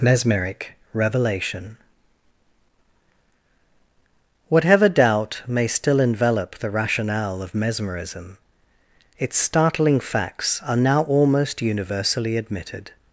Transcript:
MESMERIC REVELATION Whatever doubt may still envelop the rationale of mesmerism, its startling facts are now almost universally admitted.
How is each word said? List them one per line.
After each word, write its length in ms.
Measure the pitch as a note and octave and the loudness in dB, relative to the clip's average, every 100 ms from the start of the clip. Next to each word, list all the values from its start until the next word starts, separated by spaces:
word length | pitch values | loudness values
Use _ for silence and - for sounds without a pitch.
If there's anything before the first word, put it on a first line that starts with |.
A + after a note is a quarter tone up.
MESMERIC 680 | B2 B2+ A#2+ G2+ F#2 F#2+ - _ _ | 4 2 2 0 -2 -8 -16 _ _
REVELATION 800 | A2 A2 B2+ A#2 F#2+ - F#2 F#2+ A2 _ _ _ _ _ _ _ _ _ _ _ _ _ _ _ _ _ _ _ _ _ _ _ _ _ _ _ | -2 0 0 -2 -2 -6 -10 -14 -18 _ _ _ _ _ _ _ _ _ _ _ _ _ _ _ _ _ _ _ _ _ _ _ _ _ _ _
Whatever 400 | D#3+ E3 G3 G#3 | 2 6 6 6
doubt 540 | E3 A#2+ G#2+ G#2+ - - | 6 4 4 -2 -10 -4
may 200 | A#2+ A#2 | -2 -2
still 320 | - - C#3 | 0 2 2
envelop 580 | B2+ G#2+ A#2+ A2 F2+ - | 2 2 0 0 -4 -8
the 140 | A2 | -4
rationale 720 | G#2 G#2+ - G#2+ G#2+ G#2 F#2 | -4 -2 -4 -4 -4 -4 -6
of 120 | F#2+ | -6
mesmerism, 840 | A2 A2 A2 G2+ F2+ E2 F2+ F2+ F#2 _ _ _ _ _ _ _ _ | -4 -4 -4 -6 -6 -10 -12 -16 -20 _ _ _ _ _ _ _ _
its 180 | C3+ - | -4 -2
startling 640 | - E3 D#3+ - D#3 C3+ | 0 2 2 2 2 2
facts 600 | - A2+ F2+ - - - C#3 | 0 -4 -4 -6 -6 -6 -2
are 120 | A#2+ | 2
now 240 | B2+ C#3+ D#3 | 2 2 2
almost 520 | C#3 C#3+ C#3 C#3 - | 2 4 2 -2 -2
universally 760 | A2+ G#2 F#2 G2 G2 - A2+ A2+ | -2 -2 -4 -4 -2 -2 -2 -4
admitted. 560 | A2 G2 - G2 G2+ _ _ | -4 -8 -8 -14 -16 _ _